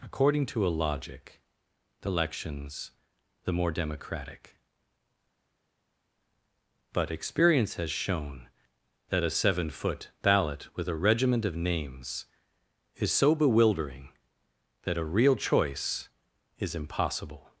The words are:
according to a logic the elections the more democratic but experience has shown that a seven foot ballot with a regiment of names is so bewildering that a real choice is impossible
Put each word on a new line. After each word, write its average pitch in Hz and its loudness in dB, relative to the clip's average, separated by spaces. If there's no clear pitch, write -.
according 143 0
to 104 0
a 85 0
logic 73 -4
the - -4
elections 76 -4
the 90 -2
more 87 2
democratic 78 -8
but 82 0
experience 143 2
has 82 -2
shown 73 -4
that 87 2
a 85 2
seven 87 0
foot - -4
ballot 87 2
with 87 -2
a 87 -2
regiment 113 2
of 90 -2
names 80 -4
is 101 0
so 147 4
bewildering 107 2
that 87 0
a 82 0
real 110 4
choice - -2
is 85 -4
impossible 73 -4